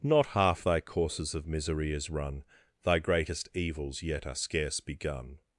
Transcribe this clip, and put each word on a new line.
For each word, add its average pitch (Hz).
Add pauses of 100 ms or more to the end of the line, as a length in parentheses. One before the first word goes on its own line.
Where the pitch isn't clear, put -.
Not 147
half 95
thy 85
courses -
of 78
misery 78
is 73
run, 71 (400)
Thy 87
greatest 85
evils 76
yet 76
are 67
scarce -
begun. 69 (180)